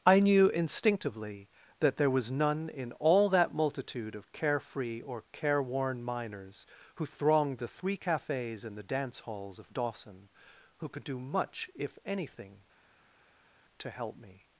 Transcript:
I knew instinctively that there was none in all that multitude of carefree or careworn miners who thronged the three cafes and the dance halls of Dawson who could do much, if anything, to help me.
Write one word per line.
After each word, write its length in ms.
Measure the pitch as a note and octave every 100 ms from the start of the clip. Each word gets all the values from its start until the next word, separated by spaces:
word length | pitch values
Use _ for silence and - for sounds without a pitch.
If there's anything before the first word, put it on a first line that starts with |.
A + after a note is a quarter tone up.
I 160 | - G3
knew 280 | G3+ G3 F#3+
instinctively 1000 | E3+ E3 - A3+ G3+ C#3+ G#2+ G#2+ G2+ G2 _ - _
that 180 | D3 -
there 120 | C#3+
was 220 | C3 A2+
none 380 | C3+ D3+ D3+ D#3+
in 220 | - A#2+
all 360 | - D3+ F#3+ G3+
that 240 | F3+ E3+
multitude 640 | D#3 D#3 D3 - C3 A2
of 160 | G#2+ -
carefree 720 | - D#3 C#3+ - C#3+ A#2+ A#2
or 240 | - A#2+ -
careworn 720 | - D3+ C#3+ B2+ C3+ C3 B2
miners 640 | A#2+ A#2+ A#2 G2+ F#2+ - - - -
who 100 | -
thronged 540 | D#3 - D3 D#3 C#3+ B2
the 80 | A#2+
three 300 | - F#3 G3
cafes 680 | F#3 D#3 - C3 A#2+ A2
and 100 | A2
the 80 | G#2
dance 380 | G2 C3+ C3+ -
halls 380 | - G#2 G2 F#2+
of 160 | -
Dawson 560 | - A#2+ - A2 F#2 G2 _ - - - _
who 100 | D#3
could 160 | C#3+
do 160 | B2 C3
much, 500 | B2+ F#3 - - - -
if 220 | C3+ - -
anything, 540 | G3 D3+ - G2 G2+ _ _ _ _ _ _ _ _ _ _ _ _
to 120 | B2+
help 260 | A#2+ A2+ -
me. 300 | A2+ F#2 _